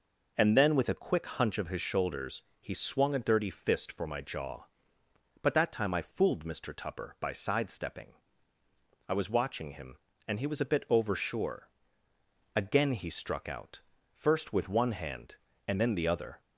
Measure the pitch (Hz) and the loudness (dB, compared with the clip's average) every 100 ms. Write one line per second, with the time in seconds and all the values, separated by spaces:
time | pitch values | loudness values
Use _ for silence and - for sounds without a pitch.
0 | _ _ _ - 107 113 151 147 123 95 | _ _ _ 2 6 8 6 4 2 -2
1 | - 175 - - 117 104 87 92 - 98 | 0 -2 -2 0 0 0 -4 -4 0 0
2 | 90 71 67 - _ _ - 92 - 131 | 0 -2 -8 -10 _ _ -6 -2 0 2
3 | 139 143 117 110 104 - - 87 - - | 0 2 2 2 2 -2 0 0 -2 -6
4 | 80 71 73 78 67 58 - _ _ _ | -6 -6 -6 -6 -6 -8 -14 _ _ _
5 | _ _ _ _ 147 156 165 - 101 87 | _ _ _ _ 0 2 0 -2 0 0
6 | - - 190 101 80 78 - 80 78 - | -4 2 2 2 -4 -8 -8 -8 -8 -8
7 | - - 71 - - 107 113 - 67 - | -12 -6 -6 -4 -2 -2 -2 -6 -8 -8
8 | 53 - _ _ _ _ _ _ _ _ | -16 -20 _ _ _ _ _ _ _ _
9 | - 95 92 117 131 - 76 69 65 - | -4 -2 2 0 0 -6 -10 -10 -14 -16
10 | _ _ - 107 143 147 135 143 - 117 | _ _ -6 -2 -2 -2 0 0 4 2
11 | 110 92 - 117 85 57 - _ _ _ | 4 0 -2 -2 -4 -6 -16 _ _ _
12 | _ _ _ _ _ - 98 139 143 117 | _ _ _ _ _ -4 2 2 2 0
13 | 85 - - 76 - 64 - - _ _ | -4 -6 -4 -6 -6 -10 -10 -20 _ _
14 | _ _ 151 156 - 101 90 104 123 95 | _ _ 2 2 2 -2 2 0 0 -2
15 | 78 62 58 - _ _ - 98 120 95 | -6 -8 -12 -20 _ _ -4 0 2 2
16 | 80 87 - - _ | 2 0 -4 -12 _